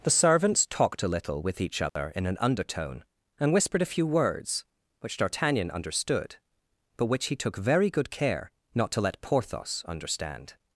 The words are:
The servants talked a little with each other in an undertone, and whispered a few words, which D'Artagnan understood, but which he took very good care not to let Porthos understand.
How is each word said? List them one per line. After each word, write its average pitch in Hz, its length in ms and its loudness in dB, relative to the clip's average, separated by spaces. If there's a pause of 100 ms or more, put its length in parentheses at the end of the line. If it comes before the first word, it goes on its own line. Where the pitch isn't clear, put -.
The 160 80 2
servants 165 540 4
talked - 380 2
a 98 40 2
little 85 360 -2
with 92 180 -2
each 90 180 -2
other 76 360 -4
in 92 100 0
an 92 140 0
undertone, 90 640 -2 (360)
and 147 140 2
whispered 190 300 2
a - 100 -4
few 165 140 0
words, 151 580 0 (360)
which - 160 -8
D'Artagnan 107 520 0
understood, 85 680 -4 (600)
but 120 80 2
which 123 220 0
he 143 80 -2
took - 200 -4
very 160 360 2
good 139 180 -2
care 113 400 -2 (240)
not 113 200 2
to 110 80 2
let 98 200 0
Porthos - 640 -2
understand. 76 680 -6 (200)